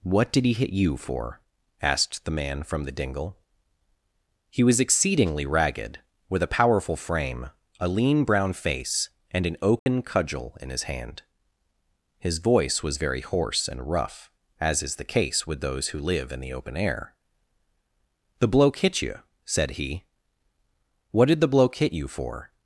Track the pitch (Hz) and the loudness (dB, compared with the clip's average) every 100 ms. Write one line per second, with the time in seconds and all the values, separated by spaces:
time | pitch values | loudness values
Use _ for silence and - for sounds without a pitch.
0 | 90 98 120 135 123 113 131 98 90 65 | 2 2 4 2 2 0 0 2 2 2
1 | - 64 58 - _ _ _ _ 73 69 | -6 -6 -6 -12 _ _ _ _ -2 0
2 | - - - 78 71 69 76 80 71 65 | -2 -4 -4 -4 -4 -6 -4 -4 -4 -6
3 | 67 67 82 - _ _ _ _ _ _ | -6 -6 -8 -10 _ _ _ _ _ _
4 | _ _ _ _ _ - 123 120 127 - | _ _ _ _ _ 4 6 6 4 2
5 | 190 185 92 76 69 78 76 - 55 - | 4 4 2 0 0 2 0 -2 -12 -14
6 | _ _ _ 95 85 - 120 104 - 80 | _ _ _ -2 0 2 4 4 0 -6
7 | - 82 69 60 64 _ _ _ 90 95 | -2 -2 -2 -6 -12 _ _ _ -2 2
8 | 131 151 131 101 95 87 85 65 64 - | 2 2 4 2 2 -2 -4 -4 -4 -4
9 | - _ _ 92 87 82 98 117 127 127 | -4 _ _ -2 -2 0 2 2 2 -2
10 | - 95 78 71 60 - 65 64 - 65 | 0 -2 -2 -6 -10 -12 -8 -8 -6 -8
11 | 58 - _ _ _ _ _ _ _ _ | -10 -16 _ _ _ _ _ _ _ _
12 | _ _ 90 82 101 120 69 - 80 71 | _ _ -6 -2 4 4 2 -2 -4 -4
13 | 76 65 - 92 62 - - 64 65 85 | -4 -4 -4 -4 -2 -4 -4 -8 -4 -2
14 | 60 - - _ _ _ 80 76 - - | -2 -8 -20 _ _ _ -2 0 -4 -8
15 | - 120 71 - - 73 69 65 - 76 | -2 -2 0 -2 -4 -6 -4 -4 -6 -4
16 | 76 85 65 65 65 64 60 71 107 60 | -2 -2 -4 -10 -8 -10 -8 -4 -2 -4
17 | - _ _ _ _ _ _ _ _ _ | -8 _ _ _ _ _ _ _ _ _
18 | _ _ _ _ 117 131 143 - 190 - | _ _ _ _ 2 6 6 4 0 0
19 | 58 - _ _ - - 71 65 67 82 | -6 -8 _ _ -4 -2 -2 -4 -6 -6
20 | _ _ _ _ _ _ _ _ _ _ | _ _ _ _ _ _ _ _ _ _
21 | _ 104 131 160 151 135 127 - 151 82 | _ 4 6 6 4 6 4 4 -2 -2
22 | 67 - 62 - - _ | -6 -6 -8 -8 -14 _